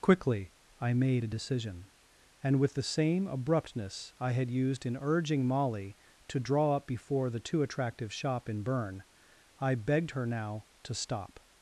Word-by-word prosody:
Quickly 125 - +5 0.3
I 120 0 +1
made 125 -1 +4
a 110 0 -3
decision; 110 -6 -3 0.6
and 135 0 +5
with 140 - +4
the 135 - -1
same 165 +5 +3
abruptness 130 - -1
I 125 0 0
had 125 +1 +1
used 130 +1 0
in 120 0 -1
urging 150 0 +2
Molly 125 -7 0 0.3
to 140 - -1
draw 140 +3 +4
up 140 0 -4
before 130 +1 -1
the 115 -1 -4
too 150 - +1
attractive 120 -5 -3
shop 125 0 -2
in 105 -2 -3
Bern, 105 -6 -2 0.6
I 135 -1 +2
begged 145 +6 +2
her 130 -3 -2
now 110 -2 -4 0.2
to - - -6
stop. - - -4
130 Hz, 165 wpm, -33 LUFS, 115-140 Hz, 0.6 s, Quickly